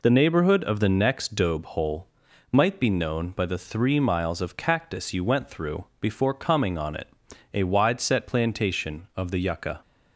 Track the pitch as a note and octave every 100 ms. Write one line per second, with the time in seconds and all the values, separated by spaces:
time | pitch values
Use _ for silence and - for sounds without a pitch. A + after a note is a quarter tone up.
0 | A#2+ B2 D#3 E3+ F3+ G3 - G#2 G2+ F#2+
1 | A2 C3+ - G2+ F2 D#2+ - - D#2 D#2
2 | - _ _ - _ B2+ F3 - A#2 F#2
3 | D#2+ D#2+ F2 F#2 F2+ F2+ - A2 B2+ D3
4 | C3 E2+ E2 F2 F2+ - - E3 - -
5 | - F2+ F#2 C3+ - - D2+ D#2+ - _
6 | A2 - C3+ C3+ - D#3+ G#2 E2+ D2+ D#2
7 | - _ _ - _ G#2 F#2 G2+ A2 B2
8 | - B2+ - B2 A#2 G#2 G2+ - D#2 D2+
9 | F#2 - F#2 F#2 F2+ D#2+ - - _ _
10 | _